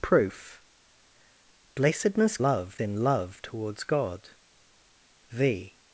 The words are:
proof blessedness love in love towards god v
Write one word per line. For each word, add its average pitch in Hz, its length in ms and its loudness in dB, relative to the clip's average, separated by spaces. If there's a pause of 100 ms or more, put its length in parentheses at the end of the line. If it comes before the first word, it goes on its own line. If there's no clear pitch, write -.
proof - 600 0 (1120)
blessedness 196 680 2
love 104 380 0
in 107 240 -2
love 101 380 0
towards 107 420 -8
god 110 460 -4 (1000)
v 113 500 -2 (140)